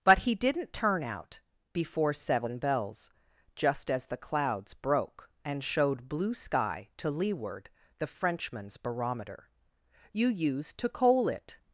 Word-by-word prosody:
But 190 Hz, 0 st, +11 dB
he 240 Hz, -2 st, +2 dB
didn't 270 Hz, -, +1 dB
turn -, -, +3 dB
out -, -, -8 dB, 0.3 s
before 160 Hz, -3 st, +1 dB
seven 120 Hz, -4 st, +1 dB
bells, 125 Hz, -6 st, -1 dB, 0.5 s
just -, -, +2 dB
as 130 Hz, -1 st, 0 dB
the 125 Hz, -, -5 dB
clouds 130 Hz, -10 st, -1 dB
broke 145 Hz, +2 st, -1 dB
and 140 Hz, -1 st, -4 dB
showed 140 Hz, -3 st, +2 dB
blue 185 Hz, +10 st, -1 dB
sky 245 Hz, -, 0 dB
to 155 Hz, -, -1 dB
leeward 200 Hz, -, -3 dB, 0.3 s
"the -, -, -2 dB
Frenchman's 165 Hz, -, -2 dB
barometer," 120 Hz, -4 st, -5 dB, 0.6 s
you 225 Hz, +4 st, +2 dB
used 155 Hz, -, 0 dB
to 240 Hz, -, +1 dB
coal 250 Hz, +1 st, +5 dB
it. -, -, -5 dB
150 Hz, 140 wpm, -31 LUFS, 125-195 Hz, 0.6 s, But